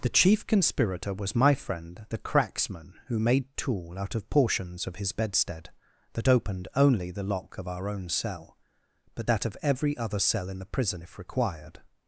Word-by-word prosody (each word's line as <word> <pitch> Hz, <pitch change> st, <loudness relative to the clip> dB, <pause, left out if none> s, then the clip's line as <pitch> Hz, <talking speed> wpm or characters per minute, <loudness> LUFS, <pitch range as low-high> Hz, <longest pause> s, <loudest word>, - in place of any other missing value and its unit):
The 125 Hz, -, 0 dB
chief 205 Hz, -, +6 dB
conspirator 105 Hz, -, +2 dB
was 100 Hz, +1 st, -4 dB
my 140 Hz, +4 st, +7 dB
friend 90 Hz, -4 st, -7 dB
the 115 Hz, -, -4 dB
"cracksman," 90 Hz, -1 st, 0 dB
who 120 Hz, -4 st, -1 dB
made 125 Hz, +4 st, +2 dB
tool 95 Hz, -, -3 dB
out 100 Hz, +2 st, -5 dB
of 110 Hz, -4 st, -4 dB
portions 95 Hz, -10 st, +1 dB
of 90 Hz, -, -6 dB
his 100 Hz, 0 st, -1 dB
bedstead, 95 Hz, -7 st, -1 dB, 0.4 s
that 115 Hz, +3 st, -1 dB
opened 100 Hz, -7 st, +2 dB
only 125 Hz, -11 st, +4 dB
the 100 Hz, +2 st, -6 dB
lock 95 Hz, -2 st, -4 dB
of 90 Hz, -, -7 dB
our 90 Hz, +2 st, -5 dB
own 95 Hz, -4 st, -5 dB
cell, -, -, -3 dB, 0.6 s
but -, -, -6 dB
that -, -, +2 dB
of -, -, -5 dB
every 145 Hz, +1 st, +1 dB
other 110 Hz, -4 st, -3 dB
cell 95 Hz, -2 st, +2 dB
in 95 Hz, -, -7 dB
the 95 Hz, -, -10 dB
prison, 100 Hz, -8 st, -1 dB
if 85 Hz, +2 st, -17 dB
required. 90 Hz, -5 st, -4 dB
100 Hz, 185 wpm, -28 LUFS, 90-125 Hz, 0.6 s, my